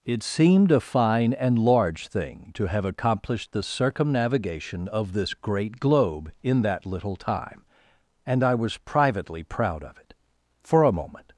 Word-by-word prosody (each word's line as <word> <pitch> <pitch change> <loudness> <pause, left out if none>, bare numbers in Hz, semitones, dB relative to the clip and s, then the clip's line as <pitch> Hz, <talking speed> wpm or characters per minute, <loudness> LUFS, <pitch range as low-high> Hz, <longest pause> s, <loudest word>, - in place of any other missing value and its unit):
It 120 -2 -4
seemed 185 - +5
a 145 - +7
fine 115 0 +2
and 125 -3 +1
large 110 -9 +3
thing - - -7
to - - -2
have 105 -1 -2
accomplished 110 +2 -3
the 105 - -3
circumnavigation 120 - -2
of 105 0 -4
this 100 -2 -3
great 105 +3 -5
globe 85 - +2
in 130 -1 +2
that 100 -4 -2
little 95 +1 -7
time, - - -6 0.6
and 125 0 0
I 125 -1 +4
was 115 -2 -3
privately 100 - 0
proud 85 -5 -4
of 70 - -17
it. - - -26 0.5
For 160 -1 +5
a 145 - +5
moment. - - -9
115 Hz, 160 wpm, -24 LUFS, 95-130 Hz, 0.6 s, a